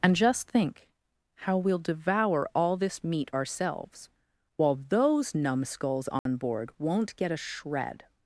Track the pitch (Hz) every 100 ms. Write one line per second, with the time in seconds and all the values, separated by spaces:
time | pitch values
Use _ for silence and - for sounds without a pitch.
0 | 185 175 233 156 - 233 160 - _ _
1 | _ _ _ _ - 190 185 180 160 160
2 | 160 202 220 156 - - 170 185 196 -
3 | 165 160 139 135 135 - 180 - - -
4 | - _ _ _ _ - 151 135 135 208
5 | 285 302 269 156 143 131 135 - 139 135
6 | 131 131 - 123 127 110 117 _ 151 190
7 | 220 - 180 156 - - 151 143 123 -
8 | - _